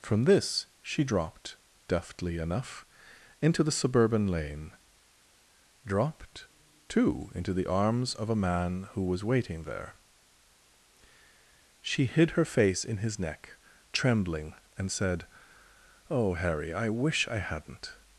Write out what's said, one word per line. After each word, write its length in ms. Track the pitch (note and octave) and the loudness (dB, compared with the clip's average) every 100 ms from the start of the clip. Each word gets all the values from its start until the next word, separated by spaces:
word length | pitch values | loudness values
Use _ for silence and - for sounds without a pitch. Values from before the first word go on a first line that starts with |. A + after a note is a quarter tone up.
From 220 | - G#2+ | 2 2
this 440 | C#3 G3 - - - _ | 6 4 4 -6 -8 _
she 220 | - - | -6 -2
dropped, 540 | C3+ G2+ E2 - - - _ _ - | 2 0 -2 -8 -16 -16 _ _ -2
deftly 500 | F2 - - F2 E2 | -2 -2 -6 -4 -2
enough, 480 | E2 G2 C3 - - - - - - - | -2 -2 -4 -14 -18 -20 -20 -20 -20 0
into 220 | D3+ E3 | 2 4
the 80 | D#3 | 2
suburban 560 | - C3 B2+ A2+ A2+ G2+ | 2 2 6 6 4 2
lane: 460 | E2+ D2 D2+ D#2 - _ _ _ _ _ _ _ _ _ _ | 0 -4 -8 -12 -16 _ _ _ _ _ _ _ _ _ _
dropped, 640 | - G2 C#3 - - - - _ _ _ _ | -2 0 0 -4 -18 -18 -20 _ _ _ _
too, 420 | A3+ B3+ - - | 2 2 0 -6
into 200 | - F2+ | -6 -2
the 140 | F#2 - | -2 0
arms 460 | F#2 G#2 A#2+ B2+ | 2 2 2 -2
of 140 | - A2 | -4 -2
a 60 | |
man 540 | A2 F#2 F2 F2 F#2 F#2+ | 0 2 2 0 -4 -6
who 120 | - | -4
was 200 | F#2 F2+ | -2 -2
waiting 400 | G#2 B2+ - E2 | 0 0 0 -8
there. 320 | D#2 G1+ - - _ _ _ _ _ _ _ _ _ _ - - - _ _ _ _ _ | -8 -10 -10 -16 _ _ _ _ _ _ _ _ _ _ -20 -20 -20 _ _ _ _ _
She 260 | - - | -6 0
hid 260 | C3 - E3 | 2 4 4
her 140 | - | 4
face 400 | D#3+ - G2+ F2+ | 2 4 4 4
in 140 | - G#2+ | -4 -4
his 220 | A2 G#2 | -4 -4
neck, 360 | E2+ D#2+ - - - - _ | -6 -6 -16 -20 -20 -20 _
trembling, 640 | - C3 A2+ F2 D#2+ D#2 - _ - | 0 2 2 2 -4 -6 -14 _ -6
and 140 | F#2+ | -6
said, 360 | - F#2+ F2 - - - - - - - - - | -2 0 -2 -6 -20 -20 -20 -20 -20 -20 -20 -4
"Oh, 240 | C#3+ G#2 | 0 2
Harry 400 | E2 F2+ D#2 D#2+ | 2 0 -2 -2
I 160 | F2 A2+ | -2 -2
wish 380 | A2+ D3 - - | 0 0 0 -2
I 100 | A2+ | -4
hadn't!" 640 | F2+ D#2 - B1+ - - - | -4 -8 -8 -16 -16 -18 -20